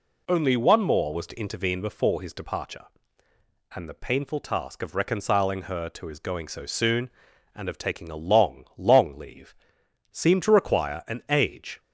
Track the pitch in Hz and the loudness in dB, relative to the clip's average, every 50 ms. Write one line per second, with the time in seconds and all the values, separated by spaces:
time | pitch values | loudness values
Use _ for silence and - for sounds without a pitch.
0 | _ _ _ _ _ - 180 170 156 135 127 120 117 160 202 226 208 160 120 95 | _ _ _ _ _ 0 0 2 4 2 2 4 6 6 4 6 4 2 2 2
1 | 80 76 78 85 87 - - - 107 101 - 92 95 92 90 92 95 104 - - | 0 0 -4 -6 -6 -6 -8 -8 -6 -6 -6 -4 -2 -2 -2 -2 -4 -8 -4 0
2 | 131 110 92 80 92 82 - - - - 104 87 71 - - - - - _ _ | 0 0 0 0 -6 -10 -10 -12 -8 -6 -6 -6 -6 -10 -14 -18 -18 -20 _ _
3 | _ _ _ _ _ _ _ _ _ _ _ _ _ _ - - 87 98 - _ | _ _ _ _ _ _ _ _ _ _ _ _ _ _ -12 -12 -10 -10 -12 _
4 | - - 123 139 143 - 156 147 - - 113 90 67 67 - _ 95 87 - 92 | -4 -4 -2 -2 -2 -4 -8 -8 -6 -4 -4 -4 -4 -6 -10 _ -10 -4 -2 -4
5 | 98 - 117 104 - - 107 101 98 95 98 95 87 98 95 87 82 82 _ - | -2 -2 -2 -4 0 0 2 2 2 0 -2 -4 -6 -6 -6 -4 -4 -6 _ -10
6 | - 82 78 78 - 101 90 85 82 - - 82 71 - - - 117 113 117 120 | -12 -10 -12 -8 -6 -6 -6 -6 -8 -10 -12 -12 -10 -8 -4 0 0 2 0 0
7 | 127 127 _ _ _ _ _ _ _ _ _ 101 98 90 85 _ - 98 90 - | -2 -6 _ _ _ _ _ _ _ _ _ -8 -8 -8 -8 _ -6 -6 -6 -6
8 | 87 80 78 78 80 90 104 113 101 76 67 67 - _ _ - 90 104 127 135 | -10 -10 -10 -8 0 4 6 6 6 4 0 -14 -20 _ _ -2 4 6 8 8
9 | 98 76 69 71 73 62 - 69 67 - _ _ _ _ _ _ _ _ _ _ | 6 4 -6 -12 -14 -14 -14 -20 -20 -20 _ _ _ _ _ _ _ _ _ _
10 | _ _ _ - - 165 185 190 - - 214 202 - - 113 90 76 71 73 80 | _ _ _ 0 2 4 4 4 4 6 6 6 6 4 0 0 0 -2 -6 -8
11 | - - 113 - _ - 147 147 120 78 - - - - - - _ _ | -8 -8 -10 -10 _ 0 2 2 2 0 -2 -12 -16 -16 -16 -16 _ _